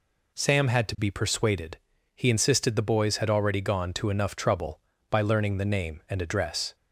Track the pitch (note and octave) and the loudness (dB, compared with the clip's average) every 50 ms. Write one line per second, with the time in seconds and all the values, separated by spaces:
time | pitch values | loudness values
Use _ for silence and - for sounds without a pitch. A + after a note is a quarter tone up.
0 | _ _ _ _ _ _ _ - - - C#3+ C#3+ C#3 B2+ A#2 B2 A2+ - - - | _ _ _ _ _ _ _ -2 0 2 4 4 4 4 2 2 0 0 -2 -2
1 | A2+ G2+ - - A2 - - - - A2 G#2 E2+ E2 D#2+ - - _ _ _ _ | -2 -2 0 -2 -2 -2 0 0 2 0 0 0 -4 -10 -12 -16 _ _ _ _
2 | _ _ _ - - B2+ A2+ G#2+ - - B2+ - - C3 A2 A2+ G#2+ A2 A#2 G#2+ | _ _ _ 0 2 2 2 4 2 2 2 2 2 0 0 0 0 0 0 2
3 | G#2+ G#2+ - - - G#2 G#2+ G#2 G#2 G#2 G2 G2+ G2 G#2+ G2+ F#2 F2+ F2+ F2+ - | 2 0 0 -2 0 0 0 2 2 0 -2 -2 -2 -2 -2 -2 -2 -4 -4 -4
4 | - G#2 G2 G2+ G#2 F#2 - - - A#2+ G2+ E2 E2+ D2 - _ _ _ _ _ | -2 -2 0 0 -2 -2 -4 -2 0 0 0 0 -2 -8 -10 _ _ _ _ _
5 | _ _ - G#2+ G#2 G#2 A2 G#2+ G#2 G2+ G2+ F#2+ G2 G#2 G#2 G2 F2 D#2+ D#2 D#2 | _ _ 0 0 2 2 2 2 2 0 0 0 0 0 0 0 -2 -4 -8 -12
6 | _ - G2+ F#2 F2+ D#2+ - G2+ F2 D#2+ - - - - - _ _ _ | _ -8 -6 -6 -4 -2 -2 -2 -2 -2 -4 -6 -8 -8 -10 _ _ _